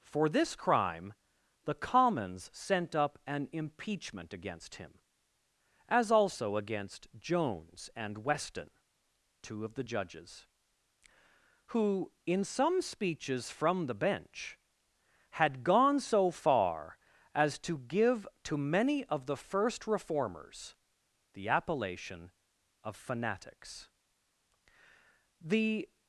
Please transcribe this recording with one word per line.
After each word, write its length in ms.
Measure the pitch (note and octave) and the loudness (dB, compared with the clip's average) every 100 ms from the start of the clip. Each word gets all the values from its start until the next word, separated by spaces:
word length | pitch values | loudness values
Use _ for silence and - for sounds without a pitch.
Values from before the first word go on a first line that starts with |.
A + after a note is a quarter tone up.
For 260 | - D3 D#3 | -4 2 4
this 280 | G#3+ E4 | 4 0
crime 580 | - - C3+ F#2+ E2 F#2+ - _ _ _ _ | 0 4 4 4 -2 -12 -14 _ _ _ _
the 100 | - | -6
commons 760 | - - B3+ B3+ D#3+ F#2+ F#2 - | -6 2 6 6 2 -4 -6 -12
sent 420 | - - F#3 E3+ | -16 -2 0 0
up 260 | D#3+ D3 - | 0 0 -2
an 220 | - C#3+ C#3 | -6 -6 -4
impeachment 800 | D#3+ D#3 - - G3+ - G2 E2+ | -6 -8 -8 -6 -6 -8 -12 -12
against 420 | F#2+ F#2+ E2+ - | -10 -8 -10 -14
him; 240 | - D2+ - _ _ _ _ _ _ _ _ - | -14 -16 -18 _ _ _ _ _ _ _ _ 0
as 240 | A#3 A3 | 2 6
also 460 | A3 G3+ - G#2+ G#2 | 4 4 0 -2 -2
against 500 | G#2 G#2+ G2+ - - A2+ | -2 -6 -6 -12 -20 -16
Jones 760 | - F3 D3 F2 D#2+ - - | -2 0 0 -2 -10 -18 -14
and 220 | - G#2+ G#2 | -8 -8 -4
Weston, 540 | A#2 D3 - - D2+ _ _ _ _ _ _ _ | -2 -2 -2 -10 -12 _ _ _ _ _ _ _
two 200 | - G#2+ | -12 -8
of 120 | G#2+ | -8
the 80 | C3+ | -8
judges, 680 | A#2+ A2+ F#2 D#2+ E2+ - _ _ _ _ _ _ _ _ _ _ _ _ _ | -4 -4 -4 -10 -18 -20 _ _ _ _ _ _ _ _ _ _ _ _ _
who, 460 | A#3 G#3 G3 - _ - | 0 2 0 -4 _ -2
in 200 | F#3 G3 | 0 0
some 340 | - D4 F#4 | 2 2 2
speeches 680 | - - F#3+ D3+ - B2+ - | -2 -4 -4 -2 -4 -4 -6
from 360 | - D#3 F#3 D3 | 0 0 0 -2
the 80 | |
bench, 640 | G#2 F3 B2 - - - - _ _ _ _ _ _ _ | 0 0 -2 -8 -14 -14 -16 _ _ _ _ _ _ _
had 320 | - D#3 C3 | 2 2 2
gone 360 | B2 G#3 C#4 C#4+ | 4 6 6 4
so 300 | - G#3+ F#3 | 4 4 4
far 680 | - D#3 B2+ F2+ D#2+ D#2 - _ _ _ | 2 4 6 4 0 -10 -18 _ _ _
as 240 | C#3+ D3+ - | 2 2 2
to 200 | - D#3 | -6 -6
give 480 | A#2+ F#3 A#3 A#3+ G3 _ | -2 2 2 2 -6 _
to 120 | - D3 | -6 -2
many 480 | C#3+ F3 B3+ D4 | 2 2 2 0
of 220 | - D3+ C3 | -2 -4 -2
the 100 | C#3 | -6
first 500 | - G3 A#3 - - | -2 0 0 -2 -4
reformers 920 | G#3 - D3+ A2+ D#2+ - - - - _ _ _ _ _ | -4 -2 -2 -2 -6 -16 -16 -18 -20 _ _ _ _ _
the 160 | G2+ G2 | -8 0
appellation 840 | D3+ F3 D3+ G2 F2+ - F2+ F2 _ _ _ _ _ | 0 0 -4 -4 -6 -12 -14 -16 _ _ _ _ _
of 120 | A2 - | -12 -12
fanatics. 920 | - A#2+ A#2 F#2+ - _ - - - _ _ _ _ _ _ _ _ _ - _ _ _ _ _ | -6 -2 -2 -4 -10 _ -18 -18 -20 _ _ _ _ _ _ _ _ _ -20 _ _ _ _ _
The 480 | D#3+ A3 A3 A3 - _ | 0 0 2 -2 -6 _